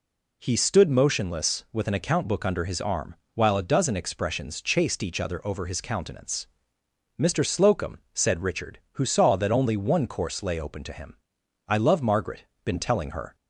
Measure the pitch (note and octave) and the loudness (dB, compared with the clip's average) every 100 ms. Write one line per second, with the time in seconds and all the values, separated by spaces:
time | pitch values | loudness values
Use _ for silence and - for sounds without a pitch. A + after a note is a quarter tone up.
0 | _ _ _ _ - A#2 - G3 F#3+ B2+ | _ _ _ _ -2 0 4 6 6 6
1 | C#3+ - F#2 E2 - - _ A2+ G#2 G2 | 4 2 -2 -2 -2 -4 _ -4 -2 -2
2 | - E3+ G2+ G2+ - F2+ F2 F2+ G#2 E2+ | 0 -2 0 -2 0 -2 -2 -4 -2 -4
3 | - - _ - A2 G2 F2+ D3+ E3 F#2 | -6 -16 _ 2 2 2 2 2 2 -2
4 | - - F2 - D2 - - - D#3 - | -6 -4 -4 -4 -8 -8 -2 0 0 -2
5 | F#2+ - F2 F2 G#2 F#2+ E2+ F#2 - G#2+ | -4 -4 -4 -4 -4 -4 -4 -6 -4 -6
6 | D2+ - - - - _ _ _ _ _ | -6 -12 -8 -10 -10 _ _ _ _ _
7 | _ - D#3+ - C#3 - G3+ G3+ - - | _ -2 0 2 0 4 4 4 -4 -10
8 | _ - - F2 F#2 E2+ D2+ - _ - | _ -2 0 0 -2 -4 -10 -16 _ -4
9 | C3 - E3 F#2 G2+ A#2 B2+ G#2+ G2+ B2 | 0 4 4 4 2 2 2 0 0 0
10 | A#2+ - E2 - G2 E2 D2+ D2+ C#2 D2 | 0 -4 -4 -4 -4 -4 -6 -10 -12 -12
11 | C#2+ - _ _ _ _ - G#2+ A#2+ F3+ | -14 -18 _ _ _ _ -4 0 2 2
12 | A#2+ G#2 - - _ _ - F2 - A2+ | 2 0 -2 -12 _ _ -4 -4 -2 -2
13 | C#2+ D2+ A#1 _ | -2 -8 -10 _